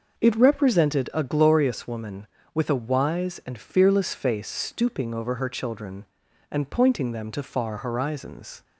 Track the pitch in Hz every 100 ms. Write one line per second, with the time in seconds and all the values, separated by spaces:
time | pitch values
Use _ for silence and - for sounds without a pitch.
0 | _ _ 233 220 254 294 269 185 151 143
1 | 123 156 131 151 156 156 139 117 - 117
2 | 110 98 107 _ _ 160 156 135 113 127
3 | 143 175 180 - - 120 - 185 190 196
4 | 185 - 131 107 - - - - 240 -
5 | 117 117 113 123 127 - 123 107 104 95
6 | 95 _ _ _ _ 147 139 - 254 247
7 | 123 113 110 143 135 131 113 107 127 120
8 | 143 151 67 - - - _